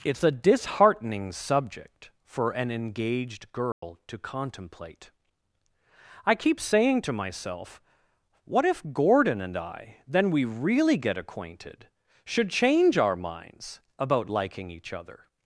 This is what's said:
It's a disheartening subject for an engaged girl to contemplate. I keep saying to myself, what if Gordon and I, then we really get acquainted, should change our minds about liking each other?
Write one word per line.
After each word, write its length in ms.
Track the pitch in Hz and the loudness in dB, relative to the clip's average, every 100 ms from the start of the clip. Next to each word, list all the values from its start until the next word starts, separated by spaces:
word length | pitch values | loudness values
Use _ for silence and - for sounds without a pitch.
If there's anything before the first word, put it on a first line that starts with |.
It's 200 | 151 135 | -2 2
a 80 | 165 | 2
disheartening 1000 | 131 185 262 - - 208 - 113 104 95 | 4 4 4 0 6 6 6 -4 -4 -6
subject 760 | - - 143 127 - - _ - _ | -8 0 0 0 -14 -18 _ -20 _
for 260 | _ - 117 | _ -2 -2
an 220 | 127 123 | 0 -4
engaged 800 | 117 113 101 113 123 123 107 - | -4 -6 -4 -2 -2 -4 -10 -12
girl 480 | - 123 113 85 85 - | -6 -6 -6 -12 -16 -16
to 100 | 110 | -14
contemplate. 960 | - 131 135 - 90 - 82 - - _ _ _ _ _ _ _ _ _ - - | -8 -8 -8 -10 -16 -14 -18 -18 -20 _ _ _ _ _ _ _ _ _ -20 -4
I 80 | - | 0
keep 260 | 226 311 311 | 2 0 0
saying 440 | - 214 247 254 | 2 4 4 2
to 100 | - | -2
myself, 680 | 110 95 - 98 90 - - _ _ _ _ _ _ | -4 -6 -8 -10 -10 -12 -18 _ _ _ _ _ _
what 200 | - 226 | -2 0
if 160 | 339 349 160 | 2 -2 -6
Gordon 480 | 135 151 262 226 107 | 0 4 6 4 0
and 140 | 92 | -4
I, 420 | 90 85 - 110 - - | -6 -8 -12 -16 -20 -2
then 240 | 175 196 | 2 2
we 120 | 151 | 2
really 540 | 123 113 151 247 311 220 | 0 -2 0 2 2 2
get 220 | 117 90 | 0 -4
acquainted, 680 | 85 - 85 87 - - - _ _ _ | -8 -12 -12 -12 -16 -18 -20 _ _ _
should 240 | - - 202 | -4 0 0
change 480 | - 247 311 359 196 | 2 4 6 6 6
our 180 | 104 | 2
minds 680 | 90 87 82 - _ - - _ - | 2 -4 -8 -14 _ -18 -18 _ -6
about 280 | 135 131 110 | 0 0 2
liking 440 | 104 98 - 92 | -2 -2 -6 -12
each 200 | 85 - | -12 -10
other? 360 | 90 87 - _ _ | -12 -12 -20 _ _